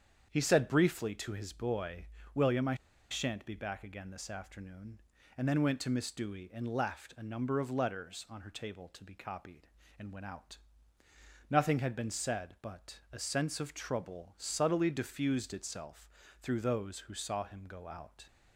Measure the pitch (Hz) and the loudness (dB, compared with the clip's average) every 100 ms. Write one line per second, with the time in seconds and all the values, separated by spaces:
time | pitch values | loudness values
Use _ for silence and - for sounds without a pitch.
0 | _ - - 151 139 165 120 147 170 - | _ -20 -2 0 8 8 8 8 8 6
1 | 110 104 - 101 98 - 120 110 87 87 | -4 -4 -6 -4 -6 -4 0 0 -2 -8
2 | - - - 139 135 123 131 131 _ _ | -14 -16 -4 4 6 6 2 0 _ _
3 | - - 131 104 - 101 107 98 110 98 | -8 -2 -2 -2 -6 -6 -4 -6 -8 -10
4 | 95 92 - 101 95 - 95 92 107 110 | -10 -10 -8 -8 -8 -12 -12 -10 -12 -14
5 | _ _ - - 127 151 147 131 127 123 | _ _ -16 -2 2 4 4 2 2 0
6 | - - 110 95 90 113 120 120 113 98 | 0 -4 -6 -6 -10 -6 -2 0 0 -4
7 | - - 110 113 127 139 127 131 120 95 | -16 -10 -6 -2 2 2 2 2 2 0
8 | 85 98 - 110 98 - 107 95 87 - | -8 -12 -12 -12 -12 -8 -8 -8 -14 -16
9 | 98 95 - 92 95 80 - _ - - | -16 -12 -8 -8 -10 -18 -20 _ -20 -12
10 | 104 95 98 87 - - - - - _ | -10 -8 -8 -10 -14 -20 -20 -20 -20 _
11 | - - - - - 147 147 143 131 113 | -20 -20 -20 -20 4 4 6 4 2 0
12 | 113 - - 110 90 - 107 92 - - | -2 -2 0 -2 -4 -10 -12 -12 -16 -20
13 | _ 123 - 139 156 - 147 - - 120 | _ -8 -2 0 0 -2 -6 -6 -2 -2
14 | 92 90 85 - - - 156 170 170 135 | -2 -12 -14 -10 -6 2 4 6 4 2
15 | - - 139 131 110 98 - 92 76 - | -4 0 2 2 0 -8 -6 -8 -10 -12
16 | - - - - - 120 120 117 98 92 | -20 -20 -20 -10 -2 2 4 2 0 -10
17 | - 98 - 101 101 98 92 92 85 82 | -10 -8 -2 -2 -2 -8 -12 -12 -10 -12
18 | 76 - - - - | -14 -18 -20 -20 -20